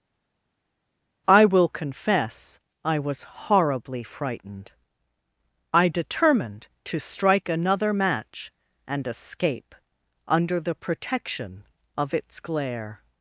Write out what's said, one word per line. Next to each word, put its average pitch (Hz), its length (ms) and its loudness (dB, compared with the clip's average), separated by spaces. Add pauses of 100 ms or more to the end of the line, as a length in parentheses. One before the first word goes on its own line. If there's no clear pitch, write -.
(1300)
I 208 180 10
will 180 240 4
confess - 880 -4 (240)
I 156 160 0
was 143 240 -4
horribly 135 800 0
frightened. 107 720 -8 (1000)
I 175 160 4
determined 165 800 0 (180)
to 165 140 -4
strike 190 500 0
another 190 460 0
match 185 560 -4 (360)
and 135 200 -4
escape - 680 -6 (540)
under 170 320 2
the 165 160 -4
protection 110 880 -6 (320)
of 143 180 -2
its - 280 -4
glare. 123 640 -6 (160)